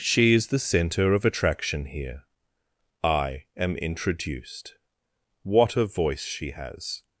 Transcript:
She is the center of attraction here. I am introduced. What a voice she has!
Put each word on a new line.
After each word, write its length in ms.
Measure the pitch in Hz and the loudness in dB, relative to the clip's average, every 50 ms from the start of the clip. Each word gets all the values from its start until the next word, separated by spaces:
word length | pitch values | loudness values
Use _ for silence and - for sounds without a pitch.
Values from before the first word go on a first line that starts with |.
| - | -2
She 300 | - - 120 117 117 113 | 0 2 4 6 6 6
is 140 | 113 113 | 4 2
the 100 | - 135 | 0 -4
center 560 | 135 - - - 87 85 82 - - 95 95 98 | -4 -2 0 2 2 2 2 0 2 2 2 2
of 120 | 101 104 | 2 2
attraction 600 | 113 - - - 85 73 - - - - 73 67 | 0 0 2 0 0 0 -2 -6 -6 -6 -6 -6
here. 380 | 65 67 73 67 64 65 71 _ _ _ _ _ _ _ _ _ _ _ _ _ _ _ _ - | -8 -8 -8 -8 -8 -10 -14 _ _ _ _ _ _ _ _ _ _ _ _ _ _ _ _ 0
I 400 | 82 80 73 69 69 65 67 - _ _ | 0 2 2 0 -2 -6 -8 -14 _ _
am 200 | - 90 92 87 | -2 -2 -2 0
introduced. 1000 | - 71 80 82 - - 98 85 - - 80 69 62 60 - - - - - - _ _ _ _ _ _ _ _ _ _ _ _ _ _ | -2 -2 -4 -4 -2 -2 -2 -2 -2 -4 -6 -6 -8 -10 -14 -18 -18 -18 -20 -20 _ _ _ _ _ _ _ _ _ _ _ _ _ _
What 340 | 95 101 113 117 113 - | 4 6 6 6 6 4
a 80 | 127 113 | 0 -2
voice 380 | 101 - - 82 76 67 - - | 0 0 0 0 0 0 -2 -8
she 280 | - - - 76 71 | -10 -8 -8 -8 -10
has! 520 | 67 - 69 64 - - - - - - _ _ _ _ | -10 -10 -12 -12 -12 -12 -12 -14 -14 -14 _ _ _ _